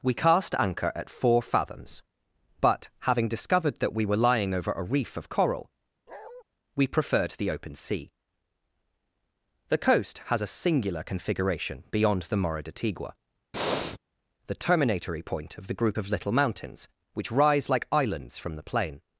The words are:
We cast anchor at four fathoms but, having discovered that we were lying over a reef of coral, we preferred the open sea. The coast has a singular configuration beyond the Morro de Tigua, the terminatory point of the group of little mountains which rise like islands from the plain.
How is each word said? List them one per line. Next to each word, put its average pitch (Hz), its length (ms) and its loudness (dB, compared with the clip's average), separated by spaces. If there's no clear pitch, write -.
We 127 120 2
cast 170 420 4
anchor 92 380 0
at - 140 -6
four 120 320 4
fathoms - 600 -2
but, - 300 2
having 117 220 2
discovered 156 520 0
that - 160 0
we 110 100 2
were 107 220 4
lying 107 260 2
over 92 200 0
a 90 100 -4
reef 117 340 -2
of - 120 -8
coral, 139 420 0
we 139 120 4
preferred 107 480 0
the 98 160 -2
open 76 240 -6
sea. 76 340 -2
The 160 80 2
coast - 500 2
has 113 140 0
a 104 60 -2
singular 98 560 0
configuration 92 880 -4
beyond 104 320 2
the 107 140 -2
Morro 80 260 0
de 78 100 -10
Tigua, - 400 -4
the 98 100 -6
terminatory 107 680 0
point 78 320 -6
of 95 120 -12
the 104 60 -2
group 113 240 0
of 98 140 -4
little 101 220 -2
mountains - 560 -2
which - 160 -6
rise 143 400 4
like 131 220 0
islands 95 480 -2
from 80 160 -6
the 76 80 -10
plain. 82 380 -4